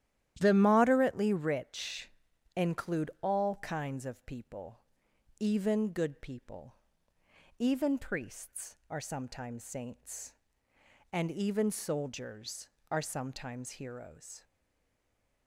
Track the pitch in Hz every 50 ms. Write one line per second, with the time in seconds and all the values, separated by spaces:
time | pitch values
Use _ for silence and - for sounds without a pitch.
0 | _ _ _ _ _ _ _ - 185 202 196 196 202 208 214 220 240 247 262 262
1 | 262 247 - - 202 214 208 170 147 156 147 127 123 _ - - - - - -
2 | - - - _ _ _ _ _ _ _ _ 185 180 170 165 - - - 170 156
3 | 151 - - _ - 190 196 202 202 202 196 - - - 175 156 147 139 135 131
4 | 123 135 117 - _ - 139 120 113 _ - 104 92 85 113 _ _ _ _ _
5 | _ _ _ _ _ - - _ 214 208 208 208 190 214 214 214 214 208 170 180
6 | 165 151 143 _ - - 131 120 _ - - 90 - 127 - _ _ _ _ _
7 | _ _ _ _ _ _ _ - - - - _ 233 254 269 262 302 285 277 254
8 | - - 202 156 113 - - - - - _ - - - - _ _ _ 165 151
9 | - - 156 139 127 123 - - 123 120 120 117 - - - 135 120 123 - _
10 | _ - - - - - _ _ _ _ _ _ _ _ _ _ _ _ - _
11 | _ _ - 175 165 165 147 180 202 202 202 214 214 214 202 - - - 151 147
12 | 143 139 120 - 123 120 110 107 110 - - - - _ _ _ _ _ 151 156
13 | 147 - - 147 127 135 131 - - 131 120 123 127 - - - 139 123 120 123
14 | 117 92 80 - - - - - _ _ _ _ _ _ _ _ _ _ _ _
15 | _ _ _ _ _ _ _ _ _